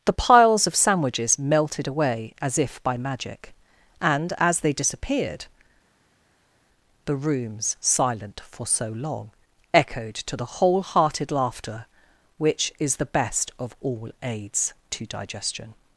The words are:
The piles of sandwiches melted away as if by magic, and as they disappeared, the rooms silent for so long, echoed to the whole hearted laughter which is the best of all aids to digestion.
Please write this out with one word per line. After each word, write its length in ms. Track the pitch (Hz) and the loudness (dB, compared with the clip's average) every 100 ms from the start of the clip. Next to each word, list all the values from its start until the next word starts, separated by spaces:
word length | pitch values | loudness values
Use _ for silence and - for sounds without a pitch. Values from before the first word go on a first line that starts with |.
The 80 | - | 0
piles 540 | - - 247 226 214 | 0 8 10 10 6
of 100 | 180 | 2
sandwiches 600 | - 214 185 135 117 117 - | 2 2 4 2 -2 -2 0
melted 500 | 139 156 151 - 139 | 4 2 2 -2 -4
away 460 | 139 143 113 110 - | 0 0 0 -8 -6
as 160 | 139 143 | -2 0
if 240 | 131 - | -2 -2
by 140 | 127 123 | -4 -2
magic, 560 | 135 131 - 110 - - _ _ _ _ | -4 -6 -8 -12 -18 -20 _ _ _ _
and 320 | 175 147 170 - | 0 2 0 0
as 240 | 175 170 | 2 2
they 120 | 156 | 0
disappeared, 720 | 143 139 - - 277 127 80 - _ _ _ _ _ _ _ _ _ _ _ _ _ _ _ - | 0 -2 -4 -4 -2 -2 -6 -16 _ _ _ _ _ _ _ _ _ _ _ _ _ _ _ -4
the 100 | 139 | -2
rooms 600 | 151 135 117 107 - - | 0 -2 -2 -4 -4 -2
silent 640 | - - 131 110 101 - - | 0 2 2 0 -10 -14 -18
for 160 | - 117 | -10 -4
so 220 | - 113 | -2 -2
long, 440 | 110 151 110 107 _ _ _ _ | -6 -6 -6 -10 _ _ _ _
echoed 400 | 170 139 - 110 | 4 4 -6 -8
to 220 | - - 123 | -10 -8 -6
the 100 | 120 | -6
whole 360 | - 185 190 | 2 4 4
hearted 480 | 185 180 156 - 139 | 2 2 2 0 -2
laughter 560 | 143 127 - - 110 - _ _ _ _ _ | 0 -2 -4 -12 -12 -16 _ _ _ _ _
which 340 | 156 - - - | 0 0 -6 -4
is 160 | 147 - | -4 -2
the 100 | 143 | -2
best 460 | 156 113 - - - | 0 -2 -4 -6 -8
of 180 | 123 - | -10 -6
all 300 | 139 117 117 - | -6 -6 -10 -8
aids 520 | 127 110 101 - - - _ | -6 -6 -6 -4 -4 -8 _
to 140 | - 110 | -10 -8
digestion. 680 | 104 101 104 - - 110 - _ | -10 -10 -8 -8 -8 -16 -20 _